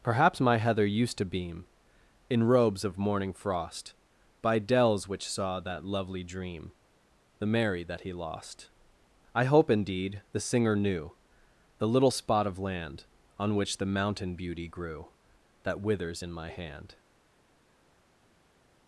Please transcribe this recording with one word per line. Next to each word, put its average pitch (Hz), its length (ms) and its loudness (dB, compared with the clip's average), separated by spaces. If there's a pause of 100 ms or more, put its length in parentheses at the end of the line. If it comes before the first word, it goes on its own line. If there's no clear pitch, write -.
Perhaps 131 360 4
my 120 180 6
heather 110 280 4
used 107 340 0
to 104 60 0
beam 87 400 -6 (640)
In 117 160 2
robes 113 400 4
of 95 140 -4
morning 98 360 0
frost, 87 600 -6 (480)
By 113 160 2
dells 110 500 4
which 95 220 -6
saw 92 300 -4
that 87 260 -8
lovely 95 380 -4
dream 90 480 -10 (680)
The 104 60 -2
Mary 107 380 0
that 85 180 -10
he 92 100 -8
lost. - 600 -10 (640)
I 120 80 4
hope, 147 260 6
indeed, 98 640 0
the 107 80 -4
singer 113 360 2
knew 95 400 0 (600)
The 107 100 0
little 127 240 6
spot 104 360 0
of 95 100 -6
land 90 480 -6 (320)
On 104 180 0
which 101 220 0
the 98 80 -4
mountain 98 500 -2
beauty 85 320 -8
grew 80 420 -10 (540)
That 92 180 -4
withers 92 420 -2
in 87 100 -8
my 80 180 -8
hand. 80 500 -12 (1900)